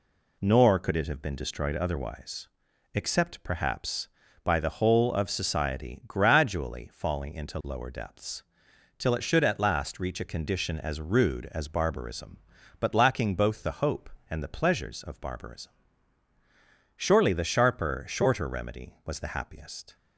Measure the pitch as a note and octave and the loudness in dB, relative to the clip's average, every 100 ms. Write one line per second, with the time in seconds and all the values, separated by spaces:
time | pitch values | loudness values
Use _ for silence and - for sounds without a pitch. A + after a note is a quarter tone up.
0 | _ _ _ _ G2+ A#2 B2 F#2 - D#2+ | _ _ _ _ 4 8 8 6 2 -2
1 | D#2 C#2+ D2+ C2+ C#2 - D2 D2 F2 D#2 | -2 -4 -4 -4 -6 -2 -2 0 -2 -2
2 | A#1 - - - - _ _ _ _ G#2 | -4 -8 -12 -14 -14 _ _ _ _ -4
3 | - - E3+ - - E2 C#2+ A1 - - | 0 0 0 -4 -6 -2 -2 -2 -6 -8
4 | - _ _ _ - E2 D2+ - A2 A#2 | -10 _ _ _ 0 2 0 2 4 4
5 | A#2+ - G2 - F#2 D#2+ C#2+ C2 B1 C2 | 4 0 -2 -4 -2 0 0 -2 -8 -12
6 | - G2 G#2 C#3+ C3+ F#2+ B1+ A#1 B1 _ | -8 2 6 6 4 -2 -6 -8 -14 _
7 | E2+ C#2+ C#2+ D#2 D2 D#2 C#2 C2 B1 B1 | -2 -2 -4 -8 -8 -8 -6 -8 -8 -10
8 | G#1 - - - _ _ _ _ _ _ | -12 -12 -12 -12 _ _ _ _ _ _
9 | C3 A#2+ - E3 C3+ G2+ G#2 D#2 C#2+ - | 0 0 2 4 4 2 2 2 -2 -4
10 | F#2 - - E2+ D#2 F2+ - D#2 D#2 D2 | -4 -4 -6 -4 -2 -2 -2 -4 -4 -6
11 | D#2 A2+ G2 B1 - E2 D2+ E2 D#2+ D2+ | 0 2 2 0 -6 -8 -4 0 0 -2
12 | A#1+ - - - _ - - _ A2+ A2 | -10 -12 -14 -18 _ -20 -20 _ 0 4
13 | B2+ - A2 F2+ G#2 A2 E2 - D3+ - | 4 4 0 4 2 2 -6 -2 -2 -2
14 | - - _ D#2+ C#2+ - E3 C#3 A#1+ - | -10 -18 _ -6 -6 0 0 0 -4 -10
15 | - C#2+ C#2 A#1+ A1+ A#1+ - _ _ _ | -12 -10 -8 -8 -12 -14 -18 _ _ _
16 | _ _ _ _ _ _ _ _ _ _ | _ _ _ _ _ _ _ _ _ _
17 | - G#3 D3+ E2+ E2+ - B2 - D#2 C2 | 4 6 6 2 0 4 4 4 -4 -4
18 | - - - B2 C#2+ B1+ A#1+ B1 B1+ _ | -6 2 2 2 -2 -4 -6 -10 -14 _
19 | - D#2+ D2 C#2 - - D2 - - _ | -8 -6 -6 -8 -10 -14 -16 -16 -18 _
20 | _ | _